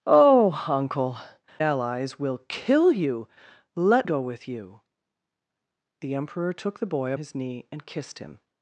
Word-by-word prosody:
"Oh, 260 -10 +7
Uncle, 135 -3 -2 0.4
allies 130 -3 -2
will 135 -3 -4
kill 310 +8 +4
you! 135 - -3 0.5
Let 215 +7 +3
go 160 - -2
with 125 -1 -9
you." 110 -4 -12 1.2
The 140 -1 -5
emperor 175 +5 -4
took 205 +4 -7
the 230 - -3
boy 135 -5 -3
his 145 +1 -8
knee 125 -2 -8
and 150 0 -13
kissed 150 -4 -11
him. - - -17
140 Hz, 140 wpm, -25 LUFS, 130-180 Hz, 1.2 s, Oh